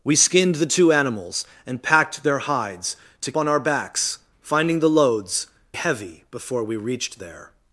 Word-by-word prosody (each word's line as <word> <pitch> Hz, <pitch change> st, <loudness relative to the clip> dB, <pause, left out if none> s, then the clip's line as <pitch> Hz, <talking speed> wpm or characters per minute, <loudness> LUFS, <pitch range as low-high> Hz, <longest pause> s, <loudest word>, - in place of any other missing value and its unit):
We 145 Hz, +3 st, +2 dB
skinned 180 Hz, +2 st, +6 dB
the 165 Hz, +3 st, 0 dB
two 170 Hz, +1 st, +5 dB
animals 125 Hz, -, -1 dB, 0.2 s
and 125 Hz, -1 st, -8 dB
packed 155 Hz, 0 st, +3 dB
their 140 Hz, -2 st, +1 dB
hides 100 Hz, -11 st, -4 dB, 0.3 s
to -, -, -5 dB
on 155 Hz, -1 st, 0 dB
our 150 Hz, 0 st, +2 dB
backs, 130 Hz, -, -1 dB, 0.2 s
finding 160 Hz, +2 st, 0 dB
the 160 Hz, -, +5 dB
loads 110 Hz, -, +2 dB, 0.3 s
heavy -, -, -5 dB
before 125 Hz, -3 st, -6 dB
we 110 Hz, +1 st, -5 dB
reached 125 Hz, +3 st, -5 dB
there. -, -, -18 dB
145 Hz, 165 wpm, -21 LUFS, 120-155 Hz, 0.3 s, skinned